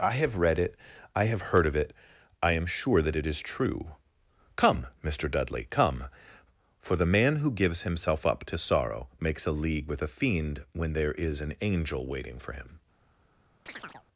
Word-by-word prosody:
I - - +3
have 130 -5 0
read 85 -2 +3
it, 90 0 -1 0.4
I 105 +2 +3
have 105 -5 -2
heard 90 -4 +7
of 75 - -2
it, 75 - -1 0.5
I 85 - +5
am 80 +1 -1
sure 85 -2 +3
that 80 +1 -1
it 80 0 -2
is 75 -1 +1
true. 80 - -2 0.6
Come, - - +4 0.2
Mister 75 -1 0
Dudley, - - -3
come; 65 0 +2 0.7
for 95 - -1
the 90 0 +2
man 110 - +5
who 150 0 0
gives 95 -6 +1
himself 85 -2 -1
up - - +1
to - - -5
sorrow - - +2
makes 80 -3 0
a - - 0
league 75 0 -2
with 75 -1 -6
a 75 - -1
fiend 75 - -2
when 85 -2 -4
there 75 -1 0
is 80 -4 -3
an 75 0 -6
angel 85 -10 -2
waiting 65 -2 -8
for - - -11
him. 85 0 -16
80 Hz, 180 wpm, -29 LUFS, 75-90 Hz, 0.7 s, heard